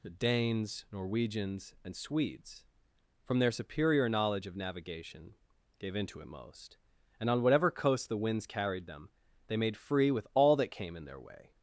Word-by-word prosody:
The - - -12
Danes, 115 +2 0
Norwegians, 100 -1 -4
and 90 -1 -11
Swedes, 150 +8 -5 0.6
from 130 - 0
their 125 -1 +4
superior 145 +1 +2
knowledge 105 -3 0
of 95 - -12
navigation, 90 -3 -10 0.4
gave 95 0 -8
into 105 -2 -5
it - - -16
most; - - -17 0.4
and 115 - -2
on 120 0 +3
whatever 145 +8 +6
coast 135 -5 0
the 110 - -3
winds 110 0 -2
carried 100 -4 -4
them, - - -15 0.4
they 110 - -2
made 110 -1 0
free 140 +5 +2
with 115 -7 -1
all 145 +3 +8
that 140 - 0
came 85 -5 -9
in 85 - -12
their 70 -2 -14
way. 65 - -20
110 Hz, 170 wpm, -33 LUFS, 95-120 Hz, 0.6 s, all